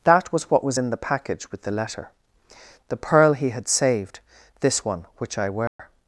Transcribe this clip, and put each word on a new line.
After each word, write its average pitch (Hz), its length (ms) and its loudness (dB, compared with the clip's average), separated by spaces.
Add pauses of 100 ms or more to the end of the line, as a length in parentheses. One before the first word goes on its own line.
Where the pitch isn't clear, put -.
That 170 300 4
was 165 160 -4
what 147 140 4
was 131 160 0
in 123 140 -2
the 113 60 -2
package - 540 -6
with 98 120 -14
the 101 80 -6
letter. 110 400 -8 (760)
The 131 100 -6
pearl 156 360 4
he 135 160 -2
had 117 180 -8
saved; 117 540 -2 (400)
this - 240 0
one 92 220 -4 (100)
which - 200 -8
I 101 120 -2
wear. 110 400 -6 (200)